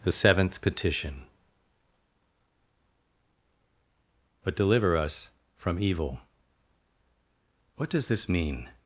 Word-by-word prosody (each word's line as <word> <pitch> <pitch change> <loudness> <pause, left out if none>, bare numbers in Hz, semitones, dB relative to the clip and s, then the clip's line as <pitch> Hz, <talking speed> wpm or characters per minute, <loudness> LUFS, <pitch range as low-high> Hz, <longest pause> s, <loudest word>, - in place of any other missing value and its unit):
The - - +2
Seventh 95 0 +5
Petition. 70 -4 -2 3.2
But - - -2
deliver 100 -3 +4
us 75 -1 -2 0.2
from 90 -1 -4
evil. 80 -10 -2 1.6
What 150 +2 -4
does 150 -6 0
this 110 -2 -1
mean? 75 -9 -2
90 Hz, 80 wpm, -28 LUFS, 75-100 Hz, 3.2 s, Seventh